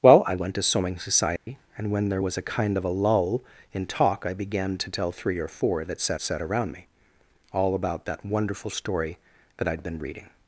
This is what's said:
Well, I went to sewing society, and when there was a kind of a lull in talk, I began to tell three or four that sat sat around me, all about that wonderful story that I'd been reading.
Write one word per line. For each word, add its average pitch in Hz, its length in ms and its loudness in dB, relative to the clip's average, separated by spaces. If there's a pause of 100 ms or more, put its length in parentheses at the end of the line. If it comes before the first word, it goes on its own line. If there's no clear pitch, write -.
Well, 131 220 12
I 95 100 0
went 90 200 -4
to 98 80 -2
sewing 92 340 0
society, 95 640 -2 (180)
and 104 140 -4
when 104 180 0
there 95 140 0
was 95 160 -2
a - 140 -8
kind 104 260 0
of 92 80 -2
a 90 100 0
lull 101 460 2 (320)
in 95 120 -4
talk, 98 400 0
I 90 80 -2
began 95 440 -2
to 92 140 -6
tell 90 200 -2
three 90 280 -2
or 78 100 -4
four 90 340 -2
that 87 160 -6
sat 80 220 -4
sat 82 220 -4
around 90 320 -2
me, - 140 -16 (640)
all 95 200 2
about 90 320 -2
that - 200 -8
wonderful 104 460 -2
story 85 480 -4 (380)
that 87 120 -2
I'd 82 140 -4
been 82 160 -6
reading. 73 300 -10 (180)